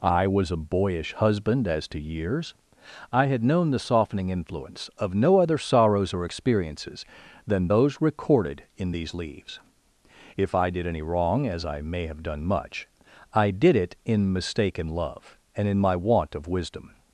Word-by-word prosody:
I 85 +2 +3
was 95 -2 +1
a 90 - -3
boyish 85 +1 -2
husband 110 +3 +1
as 80 -2 -2
to 75 - -8
years. 80 - -5 0.6
I 130 +3 +5
had 130 -4 0
known 160 +6 +3
the 125 -4 +1
softening 105 -6 +1
influence 90 -4 -8
of 105 -3 -3
no 180 - +6
other 165 -5 +4
sorrows 105 -7 +4
or 90 -2 -4
experiences 85 - -3 0.4
than 95 -4 0
those 135 - +3
recorded 155 -2 +1
in 90 -2 -4
these 85 -1 -7
leaves. 85 -4 -11 0.8
If 95 0 -1
I 90 -1 +2
did 90 0 -5
any 80 -3 -5
wrong, 85 - 0
as 85 -6 -5
I 75 -3 -6
may 85 +2 -5
have 80 0 -12
done 75 -3 -7
much, 100 +4 -4 0.4
I 105 -2 +4
did 170 - +5
it 90 - -1
in 100 -4 +1
mistaken 90 -2 -2
love, 85 +2 -7 0.2
and 105 0 -1
in 100 0 +1
my 95 -2 +3
want 90 -3 +1
of 75 +4 -9
wisdom. 90 -3 -6
95 Hz, 170 wpm, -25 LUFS, 85-110 Hz, 0.8 s, no